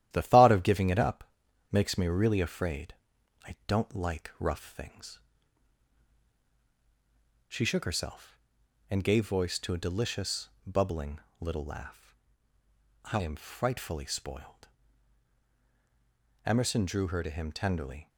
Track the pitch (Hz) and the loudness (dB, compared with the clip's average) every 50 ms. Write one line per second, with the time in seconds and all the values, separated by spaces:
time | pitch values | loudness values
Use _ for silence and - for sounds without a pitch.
0 | _ _ - 90 - - - 123 123 120 110 95 90 - 101 - 95 92 87 - | _ _ -4 -4 2 8 10 12 12 12 10 6 4 2 2 2 2 2 2 2
1 | - - - _ - _ _ _ _ _ _ _ _ _ - 104 98 - - - | 0 0 -2 _ -18 _ _ _ _ _ _ _ _ _ 0 2 2 2 0 0
2 | 90 85 85 92 107 113 107 98 87 80 - - 92 85 76 69 69 - - _ | 0 0 2 2 2 4 4 2 0 -2 -2 -4 -4 -4 -4 -6 -10 -14 -18 _
3 | _ _ _ _ _ _ _ _ - - - _ _ - 104 107 113 - - 101 | _ _ _ _ _ _ _ _ -16 -16 -16 _ _ 0 0 0 0 -2 -6 -4
4 | 87 87 80 78 _ - - _ - 80 71 - - - - - - - - - | -2 -2 -4 -4 _ -16 -12 _ -2 -2 -2 -4 -10 -18 -14 -14 -14 -14 -16 -20
5 | - - - - _ _ _ _ _ _ _ _ _ _ _ _ _ _ _ _ | -20 -20 -20 -20 _ _ _ _ _ _ _ _ _ _ _ _ _ _ _ _
6 | _ _ _ _ _ _ _ _ _ _ _ _ _ _ _ _ _ _ _ _ | _ _ _ _ _ _ _ _ _ _ _ _ _ _ _ _ _ _ _ _
7 | _ _ _ _ _ _ _ _ _ _ - - 117 - - 180 - 92 87 - | _ _ _ _ _ _ _ _ _ _ -4 -2 -2 0 0 -2 -2 -2 -4 -4
8 | - - - - - - - _ _ _ _ _ _ _ _ _ _ _ 104 98 | -6 -6 -10 -16 -20 -20 -20 _ _ _ _ _ _ _ _ _ _ _ -2 0
9 | 92 98 104 113 104 - 101 92 90 87 - - - - 92 85 - 90 90 101 | 2 2 2 2 2 0 0 -2 0 -2 -4 -8 -6 -6 -6 -4 -4 -4 -2 -2
10 | 120 - - - 95 - - - - - _ _ _ 95 92 98 98 92 85 80 | -4 -4 -4 -6 -6 -6 -6 -8 -10 -14 _ _ _ -2 0 0 0 2 -2 -6
11 | 73 71 73 73 - _ _ _ 85 85 80 78 71 71 - - - - - - | -6 -8 -10 -12 -16 _ _ _ -6 -4 -4 -4 -6 -6 -10 -10 -12 -14 -18 -20
12 | - - _ _ _ _ _ _ _ _ _ _ _ _ _ _ _ _ _ _ | -20 -20 _ _ _ _ _ _ _ _ _ _ _ _ _ _ _ _ _ _
13 | - - - 107 90 78 76 - - - - - 120 127 127 - - - 85 73 | -10 -4 -4 -2 -2 -4 -6 -10 -12 -18 -6 -2 -2 -2 -2 -4 -6 -8 -8 -8
14 | 69 - - - - 71 65 - - - - _ - _ _ _ _ _ _ _ | -6 -8 -8 -8 -8 -10 -12 -12 -16 -18 -20 _ -20 _ _ _ _ _ _ _
15 | _ _ _ _ _ _ _ _ _ _ _ _ _ _ _ _ _ _ _ _ | _ _ _ _ _ _ _ _ _ _ _ _ _ _ _ _ _ _ _ _
16 | _ _ _ _ _ _ _ _ _ 101 110 120 123 - - 123 98 87 - 101 | _ _ _ _ _ _ _ _ _ 0 2 2 2 2 0 0 0 0 0 0
17 | 95 87 87 87 82 80 73 80 80 76 - - - 98 90 80 69 65 67 71 | 0 0 -2 -2 -4 -4 -6 -6 -6 -6 -6 -4 -2 0 0 -2 -4 -8 -10 -14
18 | - _ _ | -16 _ _